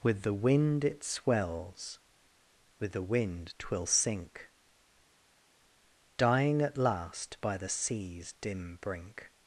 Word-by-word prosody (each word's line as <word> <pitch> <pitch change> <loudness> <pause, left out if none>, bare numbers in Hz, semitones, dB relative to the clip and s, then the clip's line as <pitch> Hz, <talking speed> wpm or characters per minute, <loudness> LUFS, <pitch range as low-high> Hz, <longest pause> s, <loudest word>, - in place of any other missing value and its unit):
With 110 -4 +2
the 105 - +1
wind 145 +7 +4
it 145 0 0
swells, 95 -6 -2 0.8
with 105 -3 -5
the 95 - -3
wind 90 -5 -2
'twill - - -4
sink, 100 -8 +2 1.7
Dying 135 +5 +5
at 145 0 0
last 115 -10 -1
by 100 -2 -2
the 95 - -8
sea's 95 -6 -3
dim 90 -4 -8
brink. 95 0 -9
105 Hz, 115 wpm, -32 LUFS, 90-125 Hz, 1.7 s, Dying